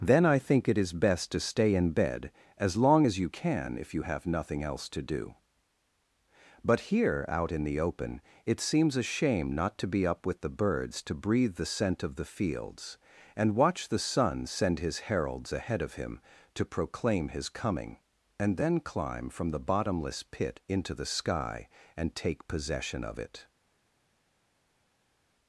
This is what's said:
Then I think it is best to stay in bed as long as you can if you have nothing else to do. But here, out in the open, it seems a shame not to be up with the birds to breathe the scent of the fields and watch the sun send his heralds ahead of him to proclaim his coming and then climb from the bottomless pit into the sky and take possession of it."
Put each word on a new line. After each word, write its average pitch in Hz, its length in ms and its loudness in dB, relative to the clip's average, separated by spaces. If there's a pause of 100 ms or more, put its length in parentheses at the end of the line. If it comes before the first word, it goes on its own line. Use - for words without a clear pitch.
Then 165 240 8
I 147 140 6
think 135 280 4
it 104 120 4
is 90 140 0
best 87 380 2
to 90 80 0
stay 107 360 2
in 87 160 4
bed 67 400 0 (260)
as 95 180 0
long 143 300 8
as 101 160 4
you 87 100 2
can 73 500 -4
if - 180 -10
you 76 80 0
have 80 240 -4
nothing 78 340 -2
else 71 280 -6
to 78 120 -8
do. 65 320 -6 (1300)
But - 280 2
here, 127 360 2
out 85 240 -2
in 76 120 0
the 73 160 0
open, 65 420 -4 (240)
it 113 140 0
seems 156 360 2
a 127 60 0
shame 92 520 0
not 82 260 -2
to 101 80 -2
be 95 180 2
up 85 200 0
with 90 160 -2
the - 80 -4
birds 67 540 -2
to 85 120 -4
breathe 107 400 0
the 85 100 -4
scent - 380 -2
of 73 120 -6
the 76 100 -6
fields 60 760 -6 (360)
and 104 200 2
watch 160 320 2
the 110 120 0
sun 67 460 0
send 90 320 0
his 78 220 -4
heralds 67 520 -2
ahead 87 300 -4
of 71 140 -6
him 58 260 -8 (320)
to - 120 -2
proclaim 87 640 -2
his 69 200 -6
coming 60 480 -4 (400)
and 101 180 2
then 160 240 2
climb 64 500 -6
from 85 200 -4
the 76 100 -2
bottomless 92 600 -2
pit - 380 -6 (100)
into 95 240 0
the 69 140 -4
sky 58 600 -4 (280)
and 82 180 -2
take - 340 -4
possession 71 560 -4
of 53 140 -8
it." - 300 -12 (2000)